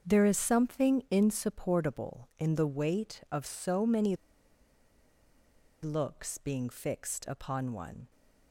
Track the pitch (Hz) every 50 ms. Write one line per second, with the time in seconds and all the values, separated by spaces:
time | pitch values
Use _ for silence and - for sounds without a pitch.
0 | _ 175 208 208 208 202 196 - - - 233 233 247 247 - - 262 269 269 262
1 | - _ 185 196 208 214 208 - - 220 - - - 185 180 175 156 147 - -
2 | 110 - - 120 120 _ _ - 156 160 160 151 156 147 135 139 147 156 175 208
3 | 220 - - - - _ - 147 135 - - - - 190 180 190 220 233 226 220
4 | 214 202 185 - _ _ _ _ _ _ _ _ _ _ _ _ _ _ _ _
5 | _ _ _ _ _ _ _ _ _ _ _ - _ _ _ _ 160 156 151 156
6 | 143 127 - - - - - - _ 143 139 131 123 123 - - - 151 127 -
7 | - - - - - - 135 _ - - 135 135 131 127 117 98 82 - - -
8 | 127 - _ _ _ _ _ _ _ _